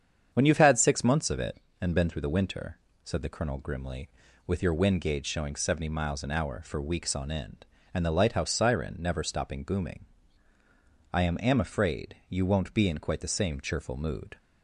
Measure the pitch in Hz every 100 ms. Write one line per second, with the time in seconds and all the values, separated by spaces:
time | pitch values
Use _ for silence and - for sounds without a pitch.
0 | _ _ _ - 143 151 151 123 - 135
1 | 120 151 - 65 58 - _ _ 90 85
2 | 85 - 71 87 95 - - - _ _
3 | - 82 69 - 78 67 69 67 65 65
4 | 71 _ - _ - 90 92 80 98 92
5 | 78 71 - 85 73 73 - 78 80 78
6 | 76 69 69 80 76 64 - 76 73 85
7 | - 71 71 78 52 - - _ _ 95
8 | 85 80 113 95 - - 113 104 53 55
9 | 85 80 76 82 65 69 69 98 82 -
10 | - _ _ _ _ _ _ _ _ _
11 | _ 87 87 85 113 135 87 - 95 60
12 | 50 - _ 90 92 98 90 - 98 78
13 | - 78 85 - 95 69 - 78 - 65
14 | 78 58 101 - _ _